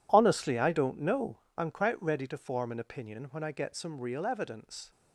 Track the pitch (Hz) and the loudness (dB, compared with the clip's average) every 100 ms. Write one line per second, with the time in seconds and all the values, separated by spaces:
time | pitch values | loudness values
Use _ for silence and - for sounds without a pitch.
0 | - 202 226 151 - 117 131 151 131 - | 8 8 8 4 0 2 2 4 0 0
1 | 147 269 240 101 _ - 165 - 208 - | 0 0 -2 -8 _ -6 -6 0 0 0
2 | 160 151 135 151 - 127 120 117 - - | -2 -2 -4 -8 -4 -2 -2 -4 -8 -10
3 | 110 107 135 156 156 143 143 - 170 147 | -10 -10 -10 -8 -8 -6 -6 -6 -10 -6
4 | 123 127 202 233 160 110 - - - _ | -6 -4 -4 -4 -6 -8 -14 -16 -16 _
5 | _ | _